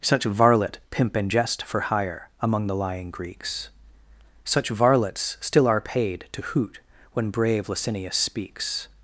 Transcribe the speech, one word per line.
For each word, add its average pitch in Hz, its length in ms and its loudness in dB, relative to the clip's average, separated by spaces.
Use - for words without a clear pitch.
Such 135 220 2
varlet 110 520 4
pimp 120 240 0
and 101 160 0
jest 113 320 0
for - 200 -4
hire 95 480 -2
among 107 260 0
the 98 80 -2
lying 92 340 -4
Greeks: - 600 -10
Such - 260 0
varlets 117 720 2
still 135 280 4
are 110 120 4
paid 104 540 -4
to - 80 -8
hoot - 380 -2
when 110 160 -2
brave 113 400 0
Licinius 98 460 -4
speaks. - 760 -6